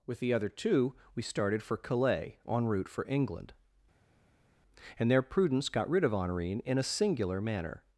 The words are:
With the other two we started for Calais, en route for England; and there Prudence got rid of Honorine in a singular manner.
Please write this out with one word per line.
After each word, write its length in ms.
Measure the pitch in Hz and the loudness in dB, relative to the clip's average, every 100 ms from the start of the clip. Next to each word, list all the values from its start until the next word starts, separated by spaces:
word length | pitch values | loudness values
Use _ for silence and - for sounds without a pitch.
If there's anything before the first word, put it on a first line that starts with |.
With 140 | - 120 | -8 -4
the 140 | 123 | 0
other 160 | 120 101 | 0 0
two 460 | - 220 160 127 - - | -2 2 2 2 -2 -10
we 60 | - | -8
started 400 | - - 101 107 | -4 0 0 0
for 160 | - 110 | -2 -6
Calais, 600 | - 120 131 87 - - - | -2 0 2 0 -4 -12 -4
en 180 | 117 | -2
route 240 | 117 101 - | 0 0 -2
for 180 | - - | -6 -2
England; 460 | 139 135 85 50 - _ _ _ _ _ _ _ _ _ _ _ - - - | 0 0 -4 -12 -18 _ _ _ _ _ _ _ _ _ _ _ -20 -20 -2
and 100 | 117 | 4
there 120 | 131 | 4
Prudence 480 | 131 - 180 131 143 | 4 2 4 2 0
got 200 | 120 95 | -2 0
rid 160 | 175 | 2
of 80 | 151 | 2
Honorine 500 | 104 90 90 85 107 - | 2 0 0 -2 -4 -2
in 140 | 131 | -2
a 100 | 131 | -2
singular 500 | - 208 139 92 95 | 0 0 0 -2 -2
manner. 440 | 110 104 82 - _ | -2 -4 -6 -10 _